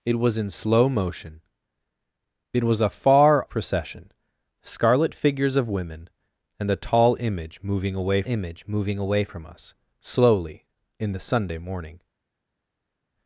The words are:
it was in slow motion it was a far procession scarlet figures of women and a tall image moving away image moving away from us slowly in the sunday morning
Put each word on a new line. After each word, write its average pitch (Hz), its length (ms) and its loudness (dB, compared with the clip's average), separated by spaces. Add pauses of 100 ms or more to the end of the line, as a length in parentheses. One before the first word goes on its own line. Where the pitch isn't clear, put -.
it 120 120 0
was 117 200 0
in 104 120 -4
slow 113 400 2
motion 90 520 -4 (1120)
it 120 100 0
was 117 180 2
a 104 80 2
far 143 600 4
procession 87 640 -6 (480)
scarlet 131 540 0
figures 139 420 0
of 120 120 0
women 82 400 -6 (520)
and 101 100 -2
a 98 60 2
tall 117 420 2
image 90 440 -6
moving 98 320 -2
away 95 300 0
image 92 420 -6
moving 104 300 -2
away 101 260 0
from 82 220 -10
us - 280 -20 (280)
slowly 98 640 2 (340)
in 104 140 -4
the 95 60 -8
sunday 95 380 -4
morning 87 440 -10 (1200)